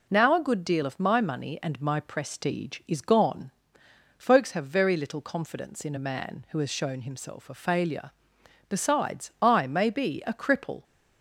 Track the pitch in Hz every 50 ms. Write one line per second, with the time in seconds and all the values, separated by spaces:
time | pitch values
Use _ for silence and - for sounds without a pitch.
0 | _ _ 190 208 226 269 320 359 302 277 240 190 170 - 180 160 143 135 - -
1 | 190 190 220 247 226 160 127 123 123 135 151 - - 165 143 120 143 147 147 151
2 | - - - 156 139 - - - - 147 127 - - 143 - - _ - 175 135
3 | - - 226 226 190 143 - - - 135 _ _ _ _ _ - _ - - _
4 | _ _ _ _ - - 254 277 - - - 175 143 135 147 190 190 190 185 160
5 | 143 - - 151 - - - 170 160 - - 135 65 - - - - 147 143 135
6 | 135 135 131 - - - - - - _ - 160 147 135 - - 160 139 131 131
7 | 117 139 135 - - - - - - - 131 - - 180 175 175 175 170 139 -
8 | - 135 _ _ _ _ _ _ _ - _ _ _ _ 202 - - - 294 285
9 | 185 - - 135 - - _ _ 208 233 240 190 139 127 139 175 208 233 214 277
10 | 277 180 139 - - - 226 - - - 277 - - - - - _ _ _ _
11 | _ _ _ _